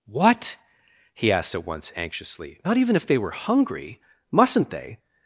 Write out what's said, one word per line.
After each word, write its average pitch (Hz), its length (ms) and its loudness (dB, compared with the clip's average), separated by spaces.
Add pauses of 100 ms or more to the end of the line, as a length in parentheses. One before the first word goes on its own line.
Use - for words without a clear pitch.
"What?" 185 520 0 (560)
he 110 180 2
asked 87 220 0
at 85 120 -6
once 80 300 -8
anxiously. - 680 -10
"Not 220 120 0
even 240 180 2
if 170 100 0
they 139 120 2
were 107 140 -2
hungry? - 680 -2 (300)
Mustn't 208 380 4
they?" 67 300 -10 (260)